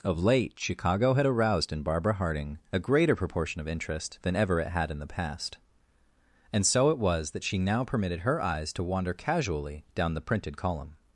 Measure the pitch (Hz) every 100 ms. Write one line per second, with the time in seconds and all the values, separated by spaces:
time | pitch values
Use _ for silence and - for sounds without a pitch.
0 | 98 85 95 131 101 - - 90 87 98
1 | 127 131 135 117 110 92 76 78 73 82
2 | 98 98 87 76 73 76 _ 95 87 143
3 | 165 117 87 87 80 - 78 82 - 78
4 | - - 92 90 98 85 80 85 80 73
5 | 73 - 82 73 - - _ _ _ _
6 | _ _ _ _ _ 107 98 127 143 147
7 | 101 85 78 98 - 95 92 113 127 123
8 | 95 87 107 156 95 78 78 - 87 92
9 | 90 87 - 170 113 76 71 76 - -
10 | 85 78 - 110 - 71 92 80 71 78
11 | _